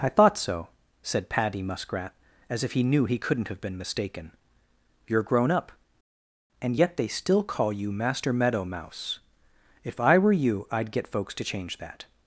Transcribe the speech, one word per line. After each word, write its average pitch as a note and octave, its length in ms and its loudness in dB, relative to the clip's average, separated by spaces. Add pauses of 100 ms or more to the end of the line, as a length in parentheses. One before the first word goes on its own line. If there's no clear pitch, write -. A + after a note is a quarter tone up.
"I C3+ 60 2
thought G#3 280 6
so," E2+ 320 -6 (320)
said G2 260 -4
Paddy G#2 340 -2
Muskrat, F#2 520 -6 (340)
as A#2+ 160 -4
if A#2+ 80 -4
he B2+ 120 0
knew C3+ 200 2
he A#2+ 140 0
couldn't A#2+ 320 -2
have F#2 100 -10
been F#2+ 180 -8
mistaken. F#2 540 -8 (720)
"You're A2 160 2
grown B2 300 2
up. - 220 -2 (880)
And B2 140 -2
yet E3+ 220 2
they A2+ 120 0
still G3 340 2
call A2+ 300 -2
you G2+ 200 -4
'Master' B2 400 -2
Meadow A#2+ 320 2
Mouse. F2 560 -10 (640)
If - 160 -8
I C#3 180 8
were G#3 140 6
you B2 380 2
I'd A2 220 -2
get - 160 -2
folks G2+ 260 -4
to A2 100 -6
change F#2 340 -8
that." - 280 -14 (200)